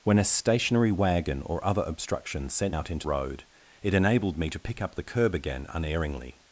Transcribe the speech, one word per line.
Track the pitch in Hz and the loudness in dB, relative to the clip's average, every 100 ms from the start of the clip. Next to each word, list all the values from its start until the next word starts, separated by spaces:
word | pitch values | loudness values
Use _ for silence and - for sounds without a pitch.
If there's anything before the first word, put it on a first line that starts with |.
When | - 104 | 6 4
a | |
stationary | 98 - - 120 - 117 113 | 6 2 2 2 2 4 4
wagon | 90 98 87 78 69 | 4 4 4 0 -4
or | - 82 | -4 -2
other | 98 101 | 0 0
obstruction | 80 78 - 64 - 76 69 | -2 -6 -6 -6 -6 -8 -4
sent | - 98 | -2 -2
out | 78 76 | -2 -4
into | 80 | -4
road, | 76 69 67 67 - - - - | -2 -2 -4 -8 -14 -20 -20 -6
it | 101 | 0
enabled | 98 98 120 98 80 | 4 4 4 0 -2
me | 80 | -4
to | 80 | -4
pick | - - | -8 -6
up | 98 | -6
the | - | -8
curb | - 120 117 | -6 0 0
again | 87 71 65 67 | 0 -4 -6 -6
unerringly. | 82 78 80 76 67 64 - _ | -4 -2 -2 -2 -6 -12 -18 _